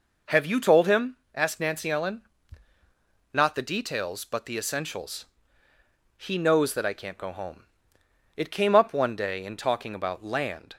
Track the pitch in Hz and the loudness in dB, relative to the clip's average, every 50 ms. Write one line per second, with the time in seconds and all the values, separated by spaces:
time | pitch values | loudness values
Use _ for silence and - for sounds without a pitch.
0 | _ _ _ _ _ - - 156 143 160 214 254 - 190 156 165 175 185 208 220 | _ _ _ _ _ 2 2 2 2 2 -2 0 6 8 8 8 8 6 4 2
1 | 240 254 254 _ _ _ - 139 156 160 - - 165 156 160 156 - 160 151 151 | 2 -2 -8 _ _ _ -4 -2 -2 -2 -2 -4 -4 -4 -4 -4 -4 -2 -2 -2
2 | 165 185 214 226 _ _ _ _ _ _ - - - _ _ _ _ _ _ _ | -2 -4 -6 -8 _ _ _ _ _ _ -20 -20 -20 _ _ _ _ _ _ _
3 | _ _ _ _ _ _ - 139 151 151 - 143 139 - 170 220 240 - 147 110 | _ _ _ _ _ _ 0 2 2 2 0 -4 -6 -4 -6 -6 -4 -4 -4 -4
4 | 95 87 92 104 - _ - 113 _ - 117 113 107 - - 143 151 - - 98 | -4 -4 -6 -10 -8 _ -6 -6 _ -4 -6 -6 -4 -4 -4 -4 -6 -6 -8 -10
5 | 82 - - - - _ _ _ _ _ _ _ _ _ _ _ _ _ _ _ | -8 -8 -12 -14 -14 _ _ _ _ _ _ _ _ _ _ _ _ _ _ _
6 | _ _ _ _ - - 190 180 165 160 160 156 147 135 - 120 107 101 101 - | _ _ _ _ -8 -4 -4 2 4 6 6 6 4 2 0 -2 -2 -2 -4 -4
7 | - 98 92 - 101 95 90 101 98 87 80 80 - _ _ _ _ _ _ _ | -10 -12 -10 -8 -10 -10 -8 -8 -10 -10 -10 -14 -20 _ _ _ _ _ _ _
8 | _ _ _ _ _ _ _ - 160 - - 196 202 208 202 208 220 220 - 143 | _ _ _ _ _ _ _ -8 -8 -6 -2 0 2 6 6 6 6 4 0 0
9 | 131 120 113 104 104 98 95 95 95 98 110 98 - 131 120 113 - 120 104 95 | 0 0 0 -4 -4 -4 -4 -6 -8 -10 -10 -4 -2 -2 -2 -2 -4 -10 -6 -4
10 | 95 92 90 - 107 107 117 139 147 113 87 78 - - - | -4 -4 -4 -6 -6 -4 -4 -2 -2 -4 -6 -10 -14 -20 -20